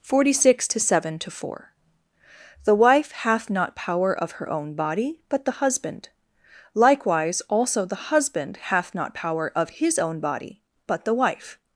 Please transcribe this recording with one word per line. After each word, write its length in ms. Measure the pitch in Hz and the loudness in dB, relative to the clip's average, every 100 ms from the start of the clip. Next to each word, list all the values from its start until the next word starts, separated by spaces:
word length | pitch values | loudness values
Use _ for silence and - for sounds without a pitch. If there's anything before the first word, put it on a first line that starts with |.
Forty 420 | - 269 285 269 | 2 2 4 6
six 240 | 262 240 - | 4 4 0
to 100 | 226 | -2
seven 400 | - 175 160 160 | 2 2 0 -10
to 120 | - | -12
four 420 | - - - - _ _ _ _ _ _ - - - | -10 -10 -12 -18 _ _ _ _ _ _ -20 -20 -4
The 80 | - | 2
wife 380 | 208 240 277 294 | 6 8 6 2
hath 400 | - 233 226 - | -6 -2 -2 -2
not 240 | 190 175 | -4 -4
power 400 | - - 175 190 | -6 -4 0 0
of 180 | - 165 | -2 -6
her 160 | - 165 | -8 -8
own 240 | 156 147 | -6 -6
body, 460 | 151 156 170 262 320 _ | -6 -4 -2 -4 -6 _
but 160 | 269 | -2
the 160 | 269 - | -2 0
husband: 480 | 277 262 160 - - _ _ _ _ - _ | -2 0 -6 -12 -18 _ _ _ _ -20 _
likewise 680 | 208 240 277 208 160 160 180 | 4 6 6 2 0 0 -4
also 440 | - 214 247 226 | 0 0 0 -2
the 240 | 185 196 - | -4 -8 0
husband 480 | 311 277 165 139 - | 0 0 -4 -8 -12
hath 380 | - 185 - | -2 -2 -2
not 180 | 180 151 | -8 -8
power 380 | - 170 160 160 | -6 -6 -4 -2
of 220 | - 160 - | -2 -4 -2
his 220 | 320 320 | -2 0
own 200 | 165 160 | -2 -2
body, 400 | 151 135 - - _ _ - | -4 -6 -10 -18 _ _ -6
but 180 | 180 | -4
the 80 | - | 0
wife. 460 | 233 240 - - - _ | 0 0 -2 -14 -20 _